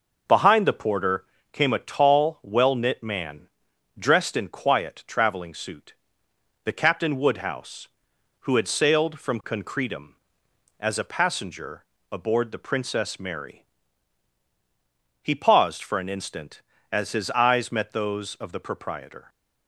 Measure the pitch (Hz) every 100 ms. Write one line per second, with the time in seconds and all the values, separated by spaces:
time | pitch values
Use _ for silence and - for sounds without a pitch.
0 | _ _ - 113 190 220 170 - 110 101
1 | 92 95 _ _ _ - 143 107 - -
2 | 143 143 151 156 104 110 131 131 120 -
3 | 110 101 80 76 - _ _ _ _ -
4 | 95 170 - 127 98 - 139 127 80 -
5 | - - 113 92 85 80 - 76 - _
6 | _ _ _ _ _ _ - - 156 170
7 | 160 135 139 120 92 65 - - - _
8 | _ _ _ _ - 123 101 - 147 156
9 | 160 151 - 117 - 110 - - 123 78
10 | 73 _ _ _ _ _ _ _ 107 107
11 | 101 - 180 - 95 - 69 78 _ _
12 | _ 95 101 117 117 107 - 135 123 117
13 | 104 - 95 80 69 - _ _ _ _
14 | _ _ _ _ _ _ _ _ _ _
15 | _ _ - 143 - 196 90 - - 101
16 | 92 98 - 87 73 - _ _ _ 104
17 | 101 113 95 123 123 123 113 113 104 113
18 | 104 104 101 - 98 92 - 98 - 76
19 | 67 78 - _ _ _